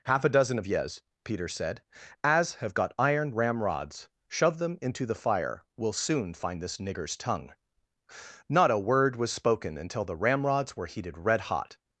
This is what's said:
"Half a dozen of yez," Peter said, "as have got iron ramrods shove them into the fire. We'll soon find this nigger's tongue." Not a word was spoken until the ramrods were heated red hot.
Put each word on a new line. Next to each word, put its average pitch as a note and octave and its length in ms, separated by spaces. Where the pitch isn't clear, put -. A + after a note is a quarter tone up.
"Half C3+ 200
a D3+ 40
dozen B2+ 280
of G2+ 80
yez," E2 380
Peter F2 240
said, - 360
"as D#3+ 320
have G#2+ 180
got F2+ 240
iron C#3+ 380
ramrods G#2+ 720
shove D#3+ 300
them E3+ 240
into B2+ 240
the A2 80
fire. E2+ 500
We'll A2 160
soon A2+ 400
find F2 260
this F2 200
nigger's F#2 360
tongue." E2+ 380
Not D#3+ 220
a G#2+ 80
word B2+ 360
was A#2 160
spoken G#2+ 460
until F#2 260
the F2+ 120
ramrods C3+ 600
were F#2 120
heated E2+ 320
red G#2+ 220
hot. - 360